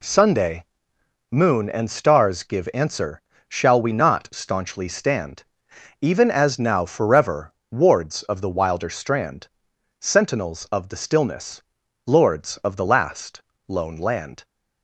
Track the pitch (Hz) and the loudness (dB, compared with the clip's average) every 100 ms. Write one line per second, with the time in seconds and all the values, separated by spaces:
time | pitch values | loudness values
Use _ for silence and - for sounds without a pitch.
0 | - - 214 127 87 85 _ _ _ _ | 2 4 4 2 0 -4 _ _ _ _
1 | _ _ _ 123 180 120 104 110 113 - | _ _ _ 2 2 2 -2 -4 -6 0
2 | 156 151 104 90 - 101 87 123 156 - | 4 6 4 0 -6 -6 -4 -4 -4 -4
3 | 82 - _ _ _ - 131 123 113 110 | -6 -8 _ _ _ 2 4 4 2 2
4 | 160 101 - - - 95 92 - 90 - | 2 2 -6 -18 -6 -6 -6 -8 -8 -4
5 | 135 131 73 - _ _ _ - - _ | -4 -4 -6 -14 _ _ _ -20 -20 _
6 | 147 180 240 139 147 127 117 98 87 - | 0 4 2 4 2 2 0 0 -2 -2
7 | 107 135 101 73 78 _ _ 117 180 104 | 4 4 4 -4 -10 _ _ 2 4 4
8 | 78 - - 98 98 92 95 87 85 - | 0 -10 -6 -4 -4 0 0 0 -6 -8
9 | - 139 82 65 - _ _ _ _ _ | -4 -4 -4 -10 -20 _ _ _ _ _
10 | - 196 214 117 90 82 - 101 92 - | 0 0 0 -4 -6 -10 -6 -6 -6 -12
11 | - 151 123 73 - - _ _ _ _ | -2 0 0 -6 -14 -18 _ _ _ _
12 | - 151 127 78 - - 104 98 95 123 | 2 4 4 0 -10 -8 -6 -4 0 0
13 | 95 - - - _ _ - 92 82 80 | 0 -10 -18 -20 _ _ -8 -6 -6 -6
14 | 95 117 73 - _ _ _ _ | -4 -4 -8 -18 _ _ _ _